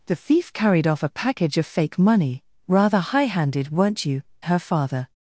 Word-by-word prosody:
The 180 - -1
thief 310 - 0
carried 190 -7 +2
off 155 -2 -1
a 155 - 0
package 175 - -2
of 160 - -1
fake 165 0 -3
money." 180 - +3 0.2
"Rather 200 +3 +4
high 270 +10 +1
handed 145 -8 -2
weren't 195 +7 0
you?" 140 -2 -4 0.2
her 175 +2 +1
father. 135 -7 -3
175 Hz, 180 wpm, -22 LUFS, 145-210 Hz, 0.2 s, Rather